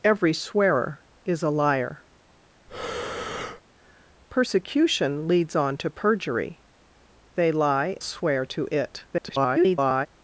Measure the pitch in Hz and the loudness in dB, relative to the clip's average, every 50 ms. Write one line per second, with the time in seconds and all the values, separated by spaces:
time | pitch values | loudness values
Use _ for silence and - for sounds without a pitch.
0 | - 214 214 202 185 160 160 - - - - 208 202 190 156 127 - - 143 - | 4 2 2 4 2 2 2 0 -6 -2 0 2 4 4 4 2 0 -2 -6 -12
1 | _ _ _ _ _ 190 175 151 175 151 147 151 147 147 139 131 123 127 151 - | _ _ _ _ _ -4 -2 0 0 0 0 2 2 2 2 0 -2 -4 -8 -14
2 | - _ _ _ _ _ _ _ _ _ _ _ _ - - - - - - - | -20 _ _ _ _ _ _ _ _ _ _ _ _ -18 -14 -12 -10 -10 -8 -8
3 | - - - - - - - - - - - - _ _ _ _ _ - - - | -8 -10 -10 -10 -10 -10 -10 -10 -10 -12 -14 -18 _ _ _ _ _ -20 -20 -20
4 | - _ - _ - _ - 254 254 - - 190 180 - - 285 320 330 - - | -20 _ -20 _ -20 _ 0 0 0 2 0 -2 -2 0 2 2 2 2 2 0
5 | 170 135 143 147 156 160 180 175 170 156 - 165 143 139 139 143 - 156 - - | 0 -2 -2 -2 0 2 2 2 2 2 0 0 0 0 -2 -4 -6 -8 -6 0
6 | - 208 226 185 - 151 120 113 73 - 170 _ _ _ _ _ _ _ _ _ | 0 0 0 0 -2 -4 -2 -2 -4 -4 -8 _ _ _ _ _ _ _ _ _
7 | _ _ _ - _ _ _ - 175 165 156 156 151 147 135 135 147 180 190 - | _ _ _ -20 _ _ _ 2 2 2 2 2 2 2 2 2 0 -2 -4 -6
8 | - - - - - 156 139 131 131 - - - 147 - 151 147 127 - - - | -10 -12 -8 -4 -2 0 0 0 -2 -4 -4 -6 -4 -2 0 -2 -2 -2 -8 -20
9 | - _ - 170 - - - 139 135 123 131 320 359 190 180 156 139 131 131 131 | -18 _ -6 -6 -6 -2 -2 0 0 2 4 4 4 4 4 2 2 2 2 0
10 | 143 _ _ _ | -2 _ _ _